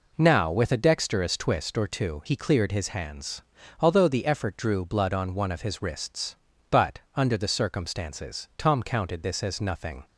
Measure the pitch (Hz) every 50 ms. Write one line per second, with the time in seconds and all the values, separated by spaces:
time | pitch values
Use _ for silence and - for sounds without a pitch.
0 | _ _ _ - 160 170 151 107 85 80 82 107 123 - 135 110 - 160 160 -
1 | - - - 98 90 85 - - - - 104 78 - - - 117 104 95 - -
2 | 110 85 73 76 - - 143 - - - 156 120 104 95 98 104 95 - - 101
3 | 82 76 73 71 - - - - _ _ _ _ - - - - - 165 170 202
4 | 185 156 131 120 - 151 147 - - 107 - - - 113 104 95 90 85 110 107
5 | 98 92 98 95 92 92 90 98 101 95 87 - - 107 95 - 104 87 71 -
6 | - - _ - - - - _ _ _ _ _ _ _ - 127 110 143 - -
7 | _ _ _ 147 135 127 117 98 104 98 - - 117 92 - 101 87 - - -
8 | 85 78 73 - - 64 - - - _ _ - - 156 151 127 107 - - 117
9 | 95 87 92 82 82 95 90 - - 101 92 - 101 95 87 - - 85 69 64
10 | - _ _